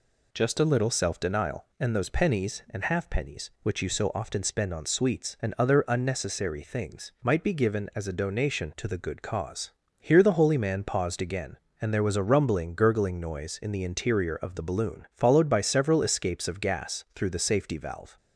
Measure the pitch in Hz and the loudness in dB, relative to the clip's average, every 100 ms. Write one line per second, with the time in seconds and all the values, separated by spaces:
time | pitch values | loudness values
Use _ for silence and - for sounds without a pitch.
0 | _ _ _ - 113 - 156 131 107 - | _ _ _ -2 -2 2 2 4 2 2
1 | 87 82 87 104 85 - _ _ 123 107 | -2 0 -2 0 -2 -6 _ _ -2 0
2 | 92 - 180 107 95 - - 98 - 170 | 0 2 2 2 -2 -8 -10 -8 -2 -2
3 | - - 71 71 - _ 107 - 95 - | -2 -4 -4 -12 -16 _ -4 -2 -4 0
4 | 104 98 110 104 92 - 101 82 73 - | -2 -2 -4 -4 -4 -2 -4 -4 -6 -2
5 | 131 98 - - 113 - 123 143 - 120 | 0 -2 -8 -6 -6 0 4 4 4 0
6 | 131 127 98 - 95 73 - 123 82 - | 0 -4 -6 -4 -4 -4 -8 -8 -8 -12
7 | - _ 117 156 208 165 113 104 101 110 | -18 _ 0 2 0 2 0 0 -4 -6
8 | 98 90 98 101 143 - 78 - 104 90 | -6 -2 -2 0 -2 -2 -8 -8 -6 -6
9 | 78 71 - 107 73 - - _ _ _ | -6 -8 -6 -6 -6 -10 -12 _ _ _
10 | - 165 202 170 156 147 101 95 101 101 | 6 8 8 6 4 4 2 -2 -2 -2
11 | 90 - 90 92 71 - _ _ 113 107 | -2 -2 -4 -4 -8 -16 _ _ 0 2
12 | 104 104 98 143 139 95 85 85 110 110 | 2 2 4 4 4 0 -2 4 4 4
13 | 98 90 82 76 78 - 107 101 90 90 | 0 -2 -6 -6 -8 -8 -6 -4 -4 -2
14 | 120 110 85 78 92 90 82 92 110 - | 0 2 0 -2 -6 -6 -4 -2 -2 -6
15 | - _ 117 147 156 110 - 139 139 160 | -20 _ 6 6 4 2 2 0 4 2
16 | 107 - 92 87 - 90 98 82 - - | 2 0 -2 -4 -6 -4 -2 -2 -6 -12
17 | - - 98 87 - 104 - 80 71 - | -12 -4 -2 -2 0 0 -2 -8 -8 -10
18 | - - _ | -14 -20 _